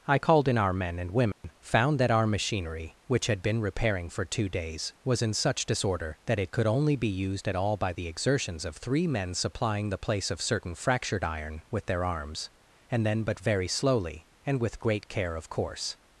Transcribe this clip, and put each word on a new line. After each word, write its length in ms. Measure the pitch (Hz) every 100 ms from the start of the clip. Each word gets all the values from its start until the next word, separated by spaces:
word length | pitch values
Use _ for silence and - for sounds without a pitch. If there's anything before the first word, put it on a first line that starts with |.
| -
I 100 | 139
called 300 | - 160 139
in 100 | 117
our 160 | 98
men 240 | 92 90 85
and 140 | 87
women, 400 | 107 117 - - _
found 400 | - 113 131 143
that 100 | 123
our 160 | 113
machinery, 720 | 110 104 - 104 82 80 80 -
which 220 | - 123 -
had 160 | 101
been 180 | 107 113
repairing 480 | 104 - 117 95 85
for 160 | -
two 240 | 92 - 98
days, 460 | 92 80 80 - -
was 180 | 131 120
in 120 | 113
such 340 | 104 151 - -
disorder 500 | 113 104 87 80 -
that 140 | - 107
it 100 | 92
could 160 | -
only 300 | 107 120 151
be 140 | 139 113
used 380 | 95 95 98 -
at 80 |
all 220 | 92 98 104
by 160 | 95
the 140 | 87 85
exertions 580 | 80 123 135 - 82
of 120 | 85 -
three 280 | 123 143
men 300 | 180 117 90
supplying 540 | 87 101 - 120 104 104
the 100 | 95
place 320 | - 104 -
of 100 | -
certain 320 | - 104 90
fractured 500 | 85 - 127 - 101
iron, 380 | 82 80 78 78 -
with 160 | 107
their 180 | - 90
arms; 460 | 90 82 76 78 - _ _ _ _
and 160 | 120
then 160 | 107 107
but 180 | 107 101
very 280 | 120 98 90
slowly, 580 | - 139 123 82 78 _ _
and 160 | - 135
with 200 | 117 -
great 280 | 117 107 -
care, 280 | - 87
of 140 | 82 -
course. 480 | - 85 - - - _ _